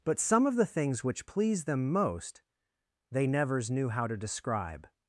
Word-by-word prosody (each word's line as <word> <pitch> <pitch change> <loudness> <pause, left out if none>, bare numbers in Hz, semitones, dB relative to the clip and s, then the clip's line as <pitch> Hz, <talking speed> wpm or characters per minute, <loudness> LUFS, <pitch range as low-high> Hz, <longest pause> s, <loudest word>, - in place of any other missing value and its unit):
But 155 -2 0
some 225 +5 +5
of 275 - +1
the 230 -2 +5
things 140 -8 -2
which 125 -1 -3
pleased 205 -4 0
them 135 -2 -1
most 170 - -1 0.7
they 135 +1 +2
nevers 135 -3 0
knew 130 0 -1
how 120 +1 -1
to 115 0 -4
describe. 100 - -5
135 Hz, 175 wpm, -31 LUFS, 115-165 Hz, 0.7 s, some